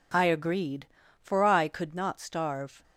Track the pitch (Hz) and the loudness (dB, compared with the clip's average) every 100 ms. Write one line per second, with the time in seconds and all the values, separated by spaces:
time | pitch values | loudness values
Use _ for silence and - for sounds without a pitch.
0 | _ 175 180 160 165 190 160 139 - _ | _ 2 2 2 0 -2 -4 -6 -12 _
1 | _ _ - 196 208 185 156 - 165 170 | _ _ -2 2 6 4 2 -4 -8 -4
2 | 190 - - 165 160 139 139 - _ | -6 -6 -8 -4 -4 -4 -8 -14 _